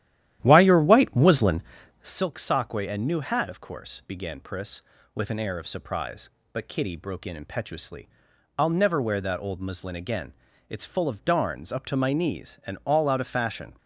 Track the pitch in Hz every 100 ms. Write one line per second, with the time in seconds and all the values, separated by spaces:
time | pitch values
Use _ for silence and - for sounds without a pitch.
0 | _ _ _ _ 117 156 190 175 151 233
1 | - - 165 147 104 80 - - - _
2 | - - 180 - - 143 110 110 95 101
3 | 123 170 - 240 98 87 - 73 - -
4 | - 92 90 69 - 95 101 - _ _
5 | _ - - 110 107 90 78 90 - 87
6 | 65 55 - _ _ - - - 110 82
7 | 98 90 95 80 73 - - 82 - 73
8 | - _ _ _ _ - 160 170 202 165
9 | 113 101 95 90 98 90 95 90 92 87
10 | 90 107 65 - _ _ _ 110 - -
11 | 160 104 - 170 98 65 78 127 - 139
12 | 131 147 175 80 - - - 98 - 156
13 | 147 131 127 123 113 - - -